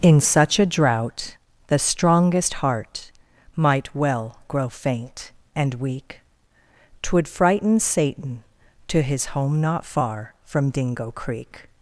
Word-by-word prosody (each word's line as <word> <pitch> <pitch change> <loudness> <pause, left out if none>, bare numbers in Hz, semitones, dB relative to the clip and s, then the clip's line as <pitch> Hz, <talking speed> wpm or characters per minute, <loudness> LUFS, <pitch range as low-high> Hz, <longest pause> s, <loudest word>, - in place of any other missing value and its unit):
In 165 -5 +9
such 150 +1 +5
a 205 - +6
drought 135 - 0 0.3
the 145 - +3
strongest 175 +4 +3
heart 125 -7 -4 0.4
might 145 -4 +1
well 130 -6 -2
grow 140 -5 -3
faint 125 0 -7 0.2
and 140 -4 -1
weak 130 +1 -8 0.8
'Twould 170 -4 +1
frighten 205 +5 +3
Satan 135 - -1 0.5
to 165 -3 +2
his 135 -3 -2
home 140 +2 -1
not 160 +1 -1
far 110 -6 -4
from 140 -3 -1
Dingo 125 -4 -4
Creek. 115 -1 -11
140 Hz, 120 wpm, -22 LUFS, 125-160 Hz, 0.8 s, In